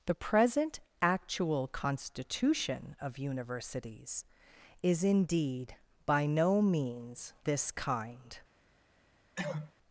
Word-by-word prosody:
The 175 - +2
present 245 - +3 0.2
actual 175 -5 +2
constitution 140 - -1
of 140 -3 -7
Universities 125 -4 -6 0.6
is 180 0 +3
indeed 165 -10 +2 0.3
by 145 0 +4
no 165 +7 +4
means 120 -10 -1
this 145 -2 +1
kind. 120 -1 -5
145 Hz, 80 wpm, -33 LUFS, 125-180 Hz, 0.6 s, by